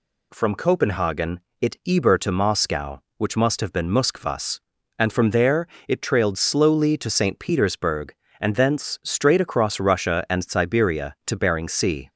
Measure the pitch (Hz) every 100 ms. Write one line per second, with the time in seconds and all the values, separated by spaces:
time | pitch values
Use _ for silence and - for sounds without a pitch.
0 | _ _ _ - 110 104 175 180 117 92
1 | 85 78 82 87 _ _ 120 - - 180
2 | 117 92 107 92 101 104 - 78 71 69
3 | _ _ 104 110 113 - 98 90 85 113
4 | 131 - 80 69 - - _ _ _ -
5 | 110 - 113 117 123 156 170 - - 113
6 | - 127 104 95 - 143 151 156 151 151
7 | 113 - 98 - - 160 98 - 87 76
8 | 71 _ _ _ 104 107 131 147 - -
9 | - - 147 180 180 127 107 - 98 92
10 | - 85 - 92 - 101 87 117 104 78
11 | 71 - - 101 95 82 82 - 98 73
12 | 67